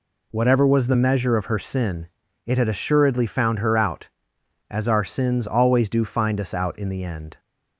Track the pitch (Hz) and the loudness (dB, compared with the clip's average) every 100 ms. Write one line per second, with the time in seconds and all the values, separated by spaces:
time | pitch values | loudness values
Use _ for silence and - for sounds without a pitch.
0 | _ _ _ 107 120 131 139 139 123 123 | _ _ _ -2 2 4 4 4 2 2
1 | 127 135 123 113 - 107 - 135 113 85 | 2 0 0 -2 0 -4 -2 -2 -2 -4
2 | 82 _ _ _ - 123 110 104 - 151 | -10 _ _ _ -4 0 0 -2 0 2
3 | 143 123 120 - 113 107 110 113 101 - | 4 2 -2 0 0 0 0 2 0 -4
4 | - _ _ _ _ _ _ 107 107 110 | -16 _ _ _ _ _ _ -4 0 0
5 | 98 - 127 123 110 117 127 123 107 117 | 0 -2 -2 -2 -2 2 4 2 2 0
6 | 110 - 107 104 98 90 90 - 98 95 | -2 -2 -2 -2 -4 -4 -4 -4 -6 -4
7 | 90 80 78 - _ _ _ | -6 -8 -10 -16 _ _ _